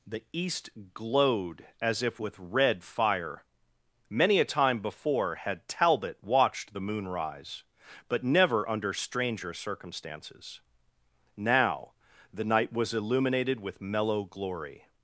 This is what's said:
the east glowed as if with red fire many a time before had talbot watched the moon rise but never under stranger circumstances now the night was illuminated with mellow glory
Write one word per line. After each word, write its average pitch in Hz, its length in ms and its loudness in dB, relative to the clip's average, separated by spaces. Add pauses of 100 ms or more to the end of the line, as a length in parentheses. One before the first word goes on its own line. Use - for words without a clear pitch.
the 110 180 -8 (100)
east 175 360 -4 (240)
glowed 113 720 2 (160)
as 113 200 0
if 120 200 -2
with 104 200 -6
red 101 440 2
fire 92 640 0 (640)
many 175 300 4
a 151 60 4
time 131 360 2
before 104 540 0
had 95 320 -6
talbot 117 560 0
watched 113 520 2
the 101 80 -6
moon 101 260 -4
rise 80 560 -8 (460)
but 120 140 -2
never 131 460 4
under 104 240 -2
stranger 113 600 -4
circumstances - 1080 -12 (760)
now 110 560 2 (400)
the 107 120 -4
night 110 280 2
was 113 200 0
illuminated 127 680 0
with 98 200 -8
mellow 104 440 0
glory 90 600 -8 (160)